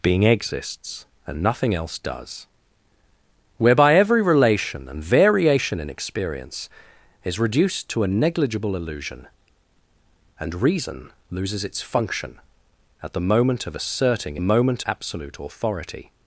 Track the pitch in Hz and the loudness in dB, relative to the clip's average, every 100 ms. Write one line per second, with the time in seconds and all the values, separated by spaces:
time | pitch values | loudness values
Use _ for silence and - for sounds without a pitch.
0 | 87 92 107 117 - 69 - - - - | 2 4 4 4 0 -8 -8 -14 -14 -16
1 | - _ - 73 98 127 123 87 82 - | -18 _ -10 -2 -2 0 -2 -2 -4 -8
2 | - 62 - - - _ _ _ _ _ | -10 -10 -14 -18 -20 _ _ _ _ _
3 | _ _ _ _ _ _ 113 127 147 165 | _ _ _ _ _ _ 4 8 8 6
4 | 208 233 190 151 120 107 - 73 65 71 | 6 4 4 6 6 4 -2 -10 -10 -10
5 | 78 127 202 208 160 139 - 90 76 67 | 2 6 6 6 4 2 0 -6 -6 -8
6 | - - 90 69 65 - - - - _ | -8 -6 -6 -6 -10 -14 -16 -20 -20 _
7 | _ _ 92 90 113 120 190 - - 117 | _ _ -8 -2 0 2 0 -2 -6 -2
8 | 98 98 156 165 139 107 104 95 80 76 | 0 2 0 0 -2 -2 -4 -4 -6 -8
9 | - 62 60 _ _ _ _ _ _ _ | -10 -14 -18 _ _ _ _ _ _ _
10 | _ _ _ _ 78 87 127 190 - 67 | _ _ _ _ -8 0 0 0 -6 -12
11 | 64 _ _ 90 95 101 98 - - 120 | -16 _ _ -6 -6 -6 -8 -10 -4 -2
12 | 107 - 64 - _ _ _ _ _ _ | -2 -6 -10 -16 _ _ _ _ _ _
13 | 76 85 90 110 127 123 - 76 - - | -8 -4 2 2 2 -2 -6 -8 -10 0
14 | 131 113 - 73 90 110 127 123 - 107 | 0 0 -4 -4 2 2 2 -2 -4 -6
15 | - 90 71 - 71 - 113 92 78 - | -8 -10 -10 -10 -12 -6 -4 -4 -8 -14
16 | - _ | -16 _